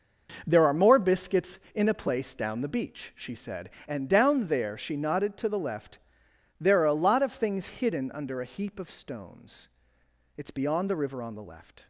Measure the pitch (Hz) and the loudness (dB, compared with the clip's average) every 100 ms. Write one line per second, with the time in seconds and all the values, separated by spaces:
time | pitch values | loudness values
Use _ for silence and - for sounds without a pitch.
0 | _ _ - - - 165 156 151 202 262 | _ _ -20 -12 4 6 6 6 6 6
1 | 185 185 - 185 - - - 208 208 214 | 6 0 2 -2 -2 -18 -10 0 0 0
2 | - 127 139 - 110 110 143 240 143 - | -2 -2 -4 -6 -4 -2 -4 -4 -4 -10
3 | - - - 113 - 92 95 - - 147 | -16 -14 -12 -10 -8 -10 -10 -18 -8 -6
4 | 135 196 269 294 180 139 107 110 - 147 | 2 4 4 2 0 0 0 -6 -6 -4
5 | 151 175 208 202 214 202 143 107 - - | -2 0 -2 -4 -4 -2 -4 -6 -12 -20
6 | _ _ _ _ _ _ 160 196 156 151 | _ _ _ _ _ _ 4 6 6 4
7 | 180 247 277 - 214 196 - - 240 160 | 4 4 2 0 -2 -2 -6 -2 0 0
8 | 131 - 139 131 123 - 202 - 175 - | -4 -6 -6 -6 -6 -6 -6 -6 -12 -14
9 | - 117 90 - - - - _ _ _ | -12 -12 -12 -18 -20 -20 -20 _ _ _
10 | _ _ _ - - - 139 160 190 175 | _ _ _ -14 -10 -4 -2 0 -2 -2
11 | 139 131 117 107 95 80 - - | -2 -4 -8 -10 -14 -16 -20 -20